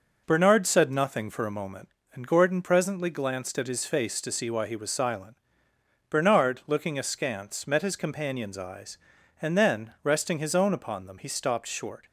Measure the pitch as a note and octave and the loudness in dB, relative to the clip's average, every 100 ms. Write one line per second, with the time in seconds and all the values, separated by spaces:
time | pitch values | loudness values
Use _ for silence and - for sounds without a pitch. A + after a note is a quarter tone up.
0 | _ _ - D#3+ F#3+ A3 F3+ F#3 D3+ C3+ | _ _ 0 4 8 6 6 4 4 2
1 | C#3 B2+ G#2+ - A2 G#2 G2 F#2+ - _ | -2 -2 -6 -6 -6 -4 -8 -12 -18 _
2 | _ - B2 E3 F3+ F3+ - F3+ F#3 F#3+ | _ -16 2 4 6 2 2 2 2 -4
3 | F3 D3 C3+ C3 B2+ - B2+ A#2+ - D#3 | -6 -2 -2 -2 -4 -4 -2 -4 -2 0
4 | A2 - - - A#2+ A2+ G#2 A2 G#2+ - | 0 -4 -6 -6 -2 -2 -2 -6 -6 -2
5 | B2 G#2+ F#2 - _ _ _ _ _ _ | -2 -2 -10 -20 _ _ _ _ _ _
6 | _ D3+ F3+ G3 B2+ B2+ - D3 E3+ C#3 | _ 2 6 6 4 -2 -2 -2 -2 -4
7 | - - C#3+ G2+ G#2 - - D3+ G3 - | -6 -4 -4 -4 -8 -10 -2 0 0 -4
8 | D#3+ C#3+ D3 C3 G#2 F#2+ F#2 F#2+ G2+ - | -6 -4 -4 -4 -6 -8 -10 -12 -16 -20
9 | _ _ _ _ D#3+ F3+ G#3+ A2 A2+ - | _ _ _ _ 0 4 4 2 -6 -6
10 | D3 D3+ - D#3+ D3+ F3 G3+ D#3 - G2+ | 0 0 0 -2 0 2 2 0 -4 -8
11 | F#2+ F#2+ C#3+ - C#3 A#2 - - A2 G#2+ | -10 -14 -10 -4 -2 -2 -4 -8 -8 -10
12 | _ | _